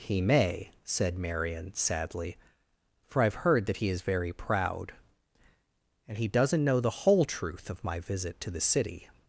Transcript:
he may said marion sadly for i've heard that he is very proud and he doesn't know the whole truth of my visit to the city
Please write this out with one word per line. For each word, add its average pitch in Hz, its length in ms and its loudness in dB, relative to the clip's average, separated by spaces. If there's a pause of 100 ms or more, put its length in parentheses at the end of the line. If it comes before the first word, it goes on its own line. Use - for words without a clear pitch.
he 98 160 -2
may 92 520 2 (120)
said 90 320 -2
marion 82 600 -4
sadly 85 600 -4 (720)
for - 140 0
i've 110 240 0
heard 131 220 4
that 101 100 -2
he 104 140 0
is 90 120 -2
very 90 300 -2
proud 90 640 -2 (1120)
and 107 100 -8
he 110 120 -2
doesn't 139 340 4
know 131 160 4
the 120 100 2
whole 190 360 4
truth - 440 -8
of - 140 -8
my 85 160 -2
visit 92 400 -6
to - 100 -8
the 82 120 -6
city 85 480 -2 (180)